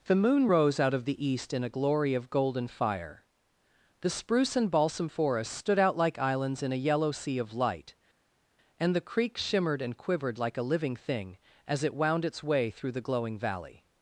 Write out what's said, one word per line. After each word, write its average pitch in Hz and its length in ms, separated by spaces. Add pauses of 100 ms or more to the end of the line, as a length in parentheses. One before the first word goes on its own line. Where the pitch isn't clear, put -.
The 190 100
moon 254 320
rose 156 340
out 135 140
of 123 100
the 143 220
east 131 260
in 127 100
a 123 140
glory 143 400
of 123 160
golden 131 380
fire. 92 560 (760)
The 180 80
spruce - 460
and 226 140
balsam 156 380
forests 135 480
stood 202 240
out 190 180
like 165 220
islands 135 440
in 131 120
a 131 140
yellow 151 240
sea 139 260
of 110 160
light, 113 400 (840)
and 175 160
the 175 140
creek 233 300
shimmered 165 440
and 123 160
quivered 143 420
like 117 180
a 123 120
living 147 280
thing 95 400 (280)
as 147 200
it 135 100
wound 156 300
its - 180
way 139 280
through 131 200
the 123 100
glowing 117 380
valley. 92 460 (160)